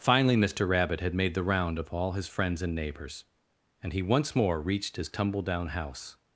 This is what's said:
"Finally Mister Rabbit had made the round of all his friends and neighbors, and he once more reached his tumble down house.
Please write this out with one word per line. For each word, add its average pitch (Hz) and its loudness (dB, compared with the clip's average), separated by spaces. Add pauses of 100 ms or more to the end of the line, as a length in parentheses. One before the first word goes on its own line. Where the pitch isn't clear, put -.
"Finally 127 6
Mister 104 2
Rabbit 90 2
had 90 -2
made 90 0
the 92 0
round 87 0
of 82 -6
all 90 -2
his 95 -4
friends 90 -2
and 85 -2
neighbors, 76 -8 (580)
and 85 -6
he 92 0
once 123 2
more 92 2
reached 95 -2
his 85 -6
tumble 101 -2
down 87 -2
house. 78 -8 (180)